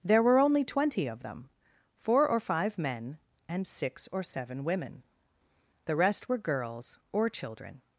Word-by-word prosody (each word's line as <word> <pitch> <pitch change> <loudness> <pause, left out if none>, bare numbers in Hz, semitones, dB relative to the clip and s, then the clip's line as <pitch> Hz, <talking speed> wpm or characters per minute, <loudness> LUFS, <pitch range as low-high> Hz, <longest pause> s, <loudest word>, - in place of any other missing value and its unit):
There 220 +4 +6
were 250 +2 +7
only 290 +1 +5
twenty 280 - 0
of 120 0 -8
them; 130 0 -12 0.5
four 260 +7 +5
or 230 -5 +2
five 205 +2 -2
men 130 -2 -5 0.3
and 180 +2 -3
six 130 - -3
or 190 0 -3
seven 130 -4 -5
women. 165 -5 -4 0.8
The 155 - -1
rest 190 +8 +2
were 250 - +1
girls 125 - -5
or 220 +3 +2
children. 125 - -10
175 Hz, 160 wpm, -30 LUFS, -, 0.8 s, were